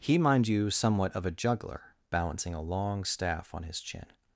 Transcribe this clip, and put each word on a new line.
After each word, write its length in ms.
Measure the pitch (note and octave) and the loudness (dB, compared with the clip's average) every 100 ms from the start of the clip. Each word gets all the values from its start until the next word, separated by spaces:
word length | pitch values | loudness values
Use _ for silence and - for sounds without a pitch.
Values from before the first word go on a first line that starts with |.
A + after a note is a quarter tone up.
He 140 | - E3 | 4 4
mind 300 | D3+ C3+ A2 | 6 6 4
you 240 | G#2 G#2 | 2 2
somewhat 440 | - A2+ G#2 F#2+ | 2 2 2 0
of 120 | G2+ F2+ | 0 -4
a 40 | |
juggler, 600 | E2+ A#2 A#2+ - - - _ _ | -2 -2 -2 -6 -12 -16 _ _
balancing 460 | E2+ E2+ D#2+ F2 | -2 -2 -4 -6
a 60 | E2 | -6
long 440 | D#2+ F#2 G2+ G2+ | -4 -2 -2 -4
staff 480 | F#2+ - F2+ E2 - | -4 -2 -2 -4 -8
on 80 | E2+ | -10
his 180 | E2 D#2+ | -8 -10
chin. 280 | - E2+ - _ _ | -10 -12 -14 _ _